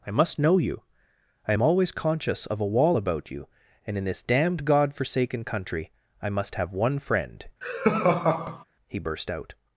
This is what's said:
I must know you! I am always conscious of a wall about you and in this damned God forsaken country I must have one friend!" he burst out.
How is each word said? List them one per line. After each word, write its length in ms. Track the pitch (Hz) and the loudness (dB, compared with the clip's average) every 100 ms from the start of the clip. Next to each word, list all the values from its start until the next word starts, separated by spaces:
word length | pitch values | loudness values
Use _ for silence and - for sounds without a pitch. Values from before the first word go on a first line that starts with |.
I 60 | - | -2
must 280 | 107 170 - | 0 2 2
know 180 | 151 185 | 4 4
you! 240 | 110 - _ _ _ _ _ _ - | 2 -4 _ _ _ _ _ _ -2
I 60 | |
am 100 | 104 | 2
always 300 | 127 180 185 | 4 4 0
conscious 540 | - 160 160 - - - | 0 -2 0 -2 -4 -2
of 140 | 104 | -2
a 60 | 101 | 2
wall 320 | 110 160 | 4 4
about 360 | 160 98 80 - | 4 0 -4 -4
you 160 | 71 73 _ _ _ | -10 -10 _ _ _
and 120 | - 101 | -6 -2
in 80 | |
this 160 | 95 92 | -2 -4
damned 440 | - 123 170 175 | 0 2 2 0
God 280 | 147 147 147 | 2 4 2
forsaken 500 | - 135 135 123 120 | 0 -2 0 0 -2
country 480 | 113 107 95 85 78 _ _ _ | -6 -6 -4 -6 -6 _ _ _
I 80 | 104 | -4
must 260 | 101 98 | -2 -2
have 160 | - 90 | -4 -4
one 280 | 95 117 143 | 0 0 0
friend!" 500 | - 104 65 55 - _ - - - - 131 - - - - - - _ _ | 0 0 0 -12 -20 _ -10 -2 0 2 2 2 0 0 -6 -12 -20 _ _
he 140 | 101 | -6
burst 280 | 80 78 - | -6 -6 -4
out. 280 | 82 - - _ | -6 -8 -18 _